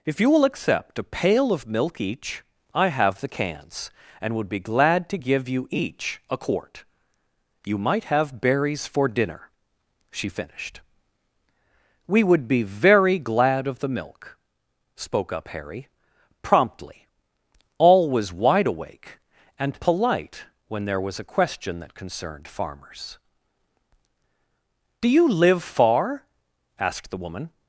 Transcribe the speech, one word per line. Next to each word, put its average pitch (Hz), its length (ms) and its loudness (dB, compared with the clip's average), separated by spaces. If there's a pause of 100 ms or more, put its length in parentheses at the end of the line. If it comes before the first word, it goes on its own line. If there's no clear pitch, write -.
If 156 160 -6
you 247 120 4
will 302 140 4
accept - 520 -2
a 104 60 -6
pail 233 480 0
of 135 160 -4
milk 113 340 -2
each, - 420 -8 (300)
I 180 140 2
have 113 340 2
the 139 60 -6
cans, - 640 -8 (280)
and 113 160 -4
would 107 140 -4
be 101 100 -4
glad 147 500 0
to 202 80 -6
give 131 340 -2
you 127 200 -4
each - 600 -8
a 131 80 -4
quart. - 480 -6 (800)
You 104 120 -2
might 139 280 -2
have 147 340 -2
berries 139 480 -2
for 139 220 0
dinner," 101 400 -4 (600)
she - 200 -8
finished. - 500 -12 (1300)
"We 214 160 4
would 165 240 4
be 123 160 2
very 185 560 4
glad 127 480 2
of 131 120 -8
the 135 100 -4
milk," - 480 -8 (580)
spoke - 380 -4
up 80 160 -10
Harry, 80 400 -12 (520)
promptly, - 680 0 (680)
always 151 540 6
wide 139 360 2
awake - 520 -10 (380)
and 139 240 -6
polite 175 640 -2 (240)
when 104 160 -6
there 98 160 -2
was 95 180 -6
a - 140 -16
question 98 460 -2
that 76 140 -16
concerned 78 540 -12
farmers. - 680 -10 (1800)
"Do 240 80 2
you 320 180 6
live 175 340 4
far?" 143 640 2 (560)
asked - 300 -4
the 92 120 -8
woman. 90 280 -8 (180)